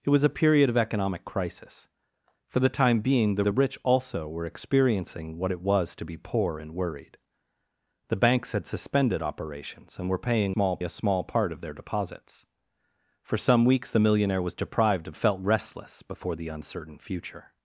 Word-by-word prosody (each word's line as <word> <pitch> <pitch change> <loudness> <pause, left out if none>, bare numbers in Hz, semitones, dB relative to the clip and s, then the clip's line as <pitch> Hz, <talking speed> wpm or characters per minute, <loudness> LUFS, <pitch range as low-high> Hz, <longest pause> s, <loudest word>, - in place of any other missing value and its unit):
It - - -1
was 145 0 +5
a 150 - +6
period 150 -2 +5
of 120 -1 0
economic 100 -6 0
crisis; - - -6 0.6
for - - 0
the 130 +1 +3
time 120 -4 +4
being, 115 -4 +2
the 100 0 +1
the 100 0 +2
rich 135 +4 +1
also 125 -10 +1
were 85 +2 -6
experiencing 95 -9 0
what 95 +2 -2
it 90 - -6
was 95 -2 +1
to - - -8
be 80 0 -9
poor 80 0 -2
and 80 +1 -12
worried; 85 -5 -6 0.9
the - - 0
banks 120 +3 +3
had - - -2
suspended 140 -4 0
operations 70 -3 -8
and 90 - -3
were 95 +2 -2
paying 105 -5 +1
small 95 -2 0
a 85 - -1
small 95 -5 0
part - - 0
of - - -9
their - - -9
deposits. - - -7 0.8
For - - -2
some 120 -2 +5
weeks 130 +1 +3
the 110 -1 +4
millionaire 105 -3 +3
was 90 -1 -4
deprived 100 -8 0
of 75 - -15
felt 100 -4 +1
restless 105 +3 -2
before 90 -2 -6
the 80 0 -8
uncertain 75 0 -9
future. 90 -3 -10
100 Hz, 185 wpm, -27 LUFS, 85-120 Hz, 0.9 s, a